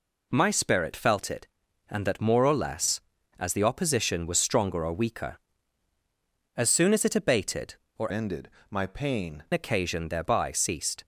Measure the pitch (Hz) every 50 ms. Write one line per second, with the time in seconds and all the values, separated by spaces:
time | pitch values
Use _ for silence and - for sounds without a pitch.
0 | _ _ _ _ _ _ - 131 170 208 202 - - - 113 92 82 - - -
1 | - 120 107 98 - - - - - _ _ _ _ _ _ _ _ _ - 104
2 | 98 98 - - 107 110 113 123 127 143 156 123 80 71 69 - - - - -
3 | _ _ _ _ _ _ _ - 92 87 - 98 101 113 135 - 190 156 143 110
4 | - - 101 85 85 82 87 - - - - 120 101 95 87 85 80 82 85 90
5 | 117 117 _ - - 62 - - _ _ _ _ _ _ _ _ _ _ _ _
6 | _ _ _ _ _ _ _ _ _ _ _ - 120 - - - 170 196 214 214
7 | - 214 - 214 - - 131 107 87 - - - - - - _ _ _ _ -
8 | 110 - 95 110 113 101 85 69 65 - _ - _ _ 104 98 98 92 - -
9 | 139 143 131 107 90 82 76 73 - _ 180 165 - - 120 98 90 85 - 82
10 | 82 80 85 82 82 - 120 101 80 67 - - - - 90 69 - - - -
11 | -